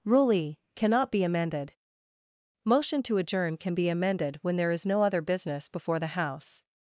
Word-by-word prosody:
Rule 245 +2 +5
E 155 -6 -1 0.2
Cannot 240 +4 +2
be 200 -3 +2
amended. 165 -4 -2 0.9
Motion 275 +5 +3
to 230 -5 0
adjourn 175 -2 -1
can 180 +1 -4
be 175 -1 +1
amended 170 -4 -1
when 180 0 -1
there 170 -1 +1
is 170 +3 -2
no 200 +1 +2
other 200 -4 +3
business 160 -4 -3
before 165 -1 -3
the 160 +1 -5
house. 150 -5 -4
175 Hz, 175 wpm, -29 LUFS, 160-205 Hz, 0.9 s, Rule